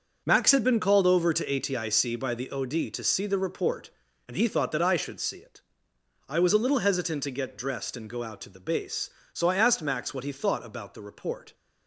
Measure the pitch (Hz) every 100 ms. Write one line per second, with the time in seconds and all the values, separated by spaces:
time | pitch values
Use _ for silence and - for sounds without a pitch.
0 | _ _ - 214 - 269 220 233 180 202
1 | 180 180 165 160 143 139 - 123 110 -
2 | 123 117 127 120 131 139 131 156 123 -
3 | 110 - 202 190 190 - 170 95 - _
4 | _ _ - 127 226 156 131 156 175 180
5 | - 104 - 92 - - _ _ _ _
6 | _ _ - 151 180 208 226 277 190 180
7 | 170 151 139 131 127 104 127 117 - 123
8 | 110 120 117 107 - 92 92 160 101 -
9 | - _ _ - 170 185 233 - 151 127
10 | - 131 135 135 208 127 113 113 101 117
11 | 101 - 180 127 - _ _ _